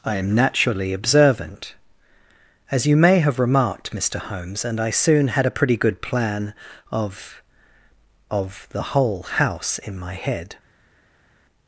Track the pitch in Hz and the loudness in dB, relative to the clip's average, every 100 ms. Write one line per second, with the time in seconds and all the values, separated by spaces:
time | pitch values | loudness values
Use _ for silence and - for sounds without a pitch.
0 | 123 101 95 110 135 - - 95 95 95 | -4 -4 0 2 2 0 -2 -2 -4 -4
1 | - 147 143 127 80 98 - - _ _ | 2 6 6 4 -6 -12 -16 -18 _ _
2 | _ _ _ _ _ _ _ 135 139 147 | _ _ _ _ _ _ _ -2 4 6
3 | 170 190 147 123 123 135 117 - - 101 | 6 6 2 0 2 2 2 -2 -10 -6
4 | - 101 - 98 87 98 123 110 113 - | -6 -6 -4 -4 -4 -8 -6 -4 -2 0
5 | - 151 135 139 127 - 131 117 113 98 | 4 4 4 2 0 0 0 4 2 0
6 | - 123 113 104 104 - - - _ 113 | -4 -2 -2 -2 -6 -10 -20 -20 _ -4
7 | 107 95 - - _ _ _ _ _ _ | -4 -8 -18 -20 _ _ _ _ _ _
8 | _ _ _ 104 95 - - 98 - 139 | _ _ _ -4 -4 -10 -10 -8 0 2
9 | 123 90 - - 139 82 - - - 95 | 2 -2 -6 -2 0 -2 -8 -8 -10 -10
10 | 90 90 - 110 90 - _ _ _ _ | -8 -6 -6 -6 -8 -18 _ _ _ _
11 | _ _ _ _ _ _ | _ _ _ _ _ _